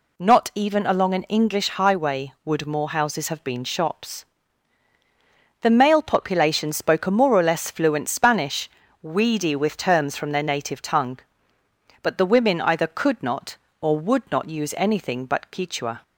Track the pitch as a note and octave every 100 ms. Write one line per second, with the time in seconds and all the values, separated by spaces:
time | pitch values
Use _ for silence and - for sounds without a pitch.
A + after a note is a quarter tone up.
0 | _ _ F3+ A#3+ - G3+ G#3 G#3 G3 F#3
1 | F#3 F#3 - G#3+ A3 G3 - - G3 F#3+
2 | D3+ C3+ C#3 _ - D3+ D3 D3+ D3+ D#3+
3 | D3+ D#3 D3+ D#3+ - B2 B2+ - E3 -
4 | - - _ _ _ _ _ _ _ _
5 | _ _ _ _ _ _ A#3 A#3 C#4 D#4
6 | - - - F3+ D#3 D#3 D3+ D3+ - D#3+
7 | F#3 G3+ C4+ G#3 E3 E3 - - D#3+ D3+
8 | - - A#3+ A3 C#3+ - - _ _ _
9 | D#3+ E3+ A#3 A3 E3+ C#3+ D3+ - F#3+ E3+
10 | C#3 - D3 D3 D3+ C#3+ - C#3 - D3+
11 | B2+ C3 _ _ _ _ _ _ _ _
12 | E3 - F#3 B3 A3+ E3+ - E3 E3 -
13 | C#4+ B3 B2 C3 - - _ _ D#3 D3+
14 | E3+ B3+ _ C#3 - D#3 D3 - G3 G#3+
15 | - B2 B2+ C#3 - - F3+ - A#2+ A#2
16 | _